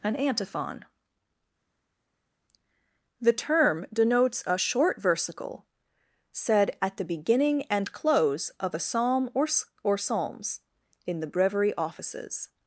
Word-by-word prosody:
An 210 +1 0
antiphon. 265 -8 -3 2.3
The 235 -1 +5
term 245 - +2
denotes 240 +2 +3
a 180 +1 0
short 270 - +2
versicle - - -2 0.7
said 210 -3 +2
at 190 0 -2
the 195 - -4
beginning 245 - +1
and 205 -6 -1
close 410 +10 +1
of - - -3
a - - -3
psalm 250 +2 0
or 290 +4 +1 0.4
or 200 -1 +2
psalms 200 - -3 0.5
in 175 -2 -4
the 155 - -5
Breviary 200 +5 +1
Offices. 165 - -6
225 Hz, 115 wpm, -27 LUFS, 195-270 Hz, 2.3 s, The